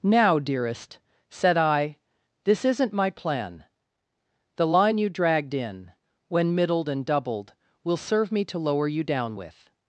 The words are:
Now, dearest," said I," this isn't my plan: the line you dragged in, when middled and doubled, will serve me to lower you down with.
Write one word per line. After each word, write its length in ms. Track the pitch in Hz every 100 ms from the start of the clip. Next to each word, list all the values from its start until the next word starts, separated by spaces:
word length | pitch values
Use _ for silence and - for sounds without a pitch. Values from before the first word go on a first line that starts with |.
Now, 360 | 196 233 214 156
dearest," 600 | 143 135 120 117 - - _ _ _
said 280 | - 185 165
I," 400 | 156 147 147 151 _ _ _ _
this 220 | - 208
isn't 280 | 262 254 254
my 160 | 202 190
plan: 560 | - 165 139 98 85 - _ _ _ _ _ _ _ _
the 120 | - 165
line 300 | 175 208 220
you 120 | 208
dragged 440 | 180 170 160 143
in, 380 | 135 117 95 92 _ _ _ _
when 280 | 170 170
middled 340 | 175 175 170 160
and 160 | 135
doubled, 480 | 131 143 123 107 104 _ _ _
will 140 | 170 170
serve 340 | - 214 214
me 120 | 214
to 140 | 202 175
lower 280 | 151 143 147
you 160 | 151
down 340 | 156 139 117 104
with. 340 | 85 - _ _